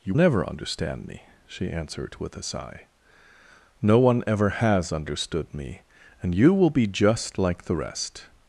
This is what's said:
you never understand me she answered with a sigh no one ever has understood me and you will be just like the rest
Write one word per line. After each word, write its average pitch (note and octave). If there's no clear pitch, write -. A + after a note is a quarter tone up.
you F#2+
never C3
understand -
me -
she -
answered D#2
with D#2
a -
sigh -
no A2
one B2
ever G#2
has F#2+
understood D2+
me C#2
and F2+
you C3+
will F#3
be B2
just G2+
like F2+
the F2+
rest -